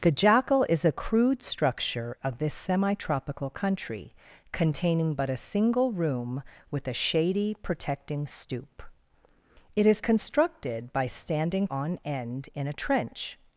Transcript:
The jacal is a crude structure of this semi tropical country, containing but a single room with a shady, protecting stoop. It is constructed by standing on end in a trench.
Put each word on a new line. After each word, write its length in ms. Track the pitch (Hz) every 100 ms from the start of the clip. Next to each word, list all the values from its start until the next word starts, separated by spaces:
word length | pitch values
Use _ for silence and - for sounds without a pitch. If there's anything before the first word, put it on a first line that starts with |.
The 100 | 175
jacal 520 | 147 208 233 - 269 -
is 160 | 165
a 80 | -
crude 520 | - - 220 247 269
structure 720 | - - 143 - - 120 117 -
of 160 | 135 120
this 160 | 151
semi 400 | - - 185 196
tropical 560 | 208 - 139 - - 139
country, 640 | - 196 190 - 107 - - - - -
containing 640 | - 165 143 180 165 160
but 160 | 139 135
a 80 | 131
single 540 | - 202 226 240 254
room 500 | 190 165 123 120 131 - - _
with 160 | 143 -
a 60 |
shady, 640 | 117 - 160 170 190 208 214
protecting 640 | - 165 - 139 - 147
stoop. 560 | 147 - - 123 131 - - - _ _ _ _ _ - _
It 100 | -
is 160 | 208 214
constructed 920 | - 220 - - 339 _ 131 117 120
by 140 | 135
standing 600 | 127 - - 156 165 190 196
on 300 | 135 151 175 -
end 440 | 139 117 127 -
in 140 | 147 139
a 60 |
trench. 680 | 147 - 269 120 - - - _